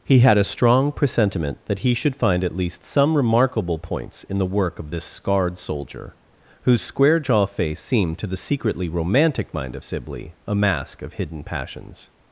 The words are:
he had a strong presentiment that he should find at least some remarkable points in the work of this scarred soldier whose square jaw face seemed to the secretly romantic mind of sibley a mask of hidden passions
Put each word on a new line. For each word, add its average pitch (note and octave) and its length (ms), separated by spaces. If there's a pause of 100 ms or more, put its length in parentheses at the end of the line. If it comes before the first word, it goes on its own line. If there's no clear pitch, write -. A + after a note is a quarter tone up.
he C3 160
had A#2 180
a G2+ 60
strong B2+ 480
presentiment G2 760
that G2 120
he B2 140
should C3 220
find F2+ 280
at F2 120
least F2 280
some D3 320
remarkable A#2 640
points B1 460
in G2 140
the G2 60
work F#2 340
of D2+ 120
this D#2+ 160
scarred F#2 520
soldier C#2 580 (480)
whose B2 180
square D3+ 380
jaw A2+ 260
face D#2+ 360
seemed F2+ 380
to - 80
the F#2 100
secretly G#2 520
romantic G2 640
mind C2 220
of C2 100
sibley C#2 520 (100)
a G#2 100
mask F#2 460
of D2 120
hidden D#2 300
passions B1+ 680 (220)